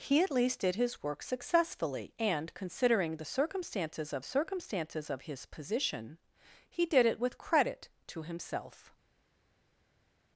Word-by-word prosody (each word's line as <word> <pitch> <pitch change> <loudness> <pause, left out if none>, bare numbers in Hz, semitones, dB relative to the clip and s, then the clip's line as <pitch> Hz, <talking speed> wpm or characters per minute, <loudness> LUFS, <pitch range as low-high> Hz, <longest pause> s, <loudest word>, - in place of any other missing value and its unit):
He 290 +5 +5
at 375 - -1
least 250 -1 +2
did 185 -1 +2
his 245 +2 0
work 145 0 -3
successfully, 330 +7 0
and, 170 -8 0
considering 185 -3 +2
the 155 - -8
circumstances 195 - -2
of 135 - -3
circumstances 200 - -2
of 135 - -4
his 140 -4 -8
position, 155 - -3 0.5
he 345 0 0
did 270 -7 +7
it 230 - +3
with 250 +1 -1
credit - - +2 0.2
to 165 - -7
himself. 170 +1 -7
215 Hz, 135 wpm, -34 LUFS, 160-265 Hz, 0.5 s, did